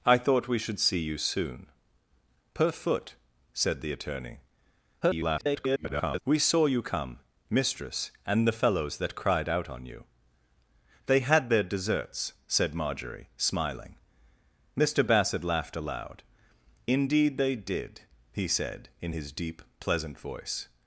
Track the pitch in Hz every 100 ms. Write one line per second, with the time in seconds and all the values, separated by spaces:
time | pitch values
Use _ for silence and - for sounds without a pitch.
0 | - 123 135 131 120 117 - 101 - 90
1 | 78 76 - - 78 64 - _ _ _
2 | _ _ _ _ _ - 165 - 170 139
3 | - - _ _ _ - 92 73 76 69
4 | - 69 60 58 _ _ _ _ _ _
5 | 170 175 165 156 147 143 135 135 - -
6 | - - - 151 - 165 151 127 - 82
7 | 67 60 _ _ _ 113 127 - 65 -
8 | - _ - 107 113 110 123 92 73 -
9 | 87 - 101 85 78 87 80 62 64 57
10 | - _ _ _ _ _ _ _ _ _
11 | - 135 123 156 123 110 92 98 95 90
12 | - - - _ _ - 87 80 73 71
13 | 62 53 53 - - 87 78 64 - -
14 | _ _ _ _ _ _ _ - 113 -
15 | 117 110 95 85 85 82 76 82 76 62
16 | 52 - _ _ _ _ _ _ - 131
17 | 135 151 151 135 135 127 101 87 57 -
18 | _ _ _ - 92 - 69 50 - _
19 | 85 82 71 69 82 - - _ - 85
20 | 78 71 73 64 - - - _